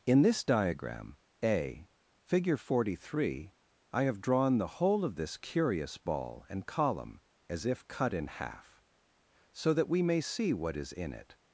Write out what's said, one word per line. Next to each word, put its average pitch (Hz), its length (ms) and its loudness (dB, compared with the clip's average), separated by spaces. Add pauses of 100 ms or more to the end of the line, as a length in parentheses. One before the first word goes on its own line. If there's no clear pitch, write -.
In 135 160 8
this 220 200 4
diagram 69 760 0 (240)
(A, 80 440 0 (360)
Figure 180 340 0
forty 110 440 0
three) 92 520 -4 (400)
I 131 100 0
have 127 160 0
drawn 127 380 4
the 95 240 -2
whole 196 240 2
of 107 100 -4
this 80 220 -6
curious 104 640 -2
ball 64 500 -4
and 98 160 -6
column 76 560 -2 (260)
as 87 200 -4
if 123 200 -4
cut 127 240 -2
in 82 140 -2
half, - 560 -12 (720)
so 160 220 0
that 156 160 2
we 180 120 2
may 170 200 2
see 196 320 -2
what 80 240 -2
is 69 160 -8
in 82 180 -6
it. 53 240 -16 (180)